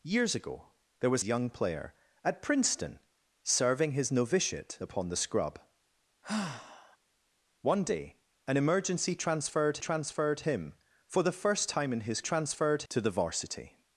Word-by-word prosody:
"Years 225 +8 +3
ago - - -8 0.3
there 125 - +3
was 130 - +3
young 120 +3 0
player 120 - -4 0.3
at - - 0
Princeton 290 -4 +2 0.4
serving 130 +4 +4
his 140 -1 0
novitiate 170 +9 +1
upon 95 -3 -5
the 90 - -5
scrub. - - 0 2.0
One 195 0 +2
day 70 - -4 0.3
an 135 - +2
emergency 180 +4 +2
transferred 155 -2 +1
transferred 150 -2 -1
him 115 - -3 0.3
for 185 -1 +2
the 180 0 +1
first 205 +1 +2
time 145 -4 0
in 115 -1 -2
his 110 0 -2
transferred 155 -2 +1
to - - 0
the - - +1
Varsity. - - -3
150 Hz, 135 wpm, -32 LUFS, 125-180 Hz, 2.0 s, serving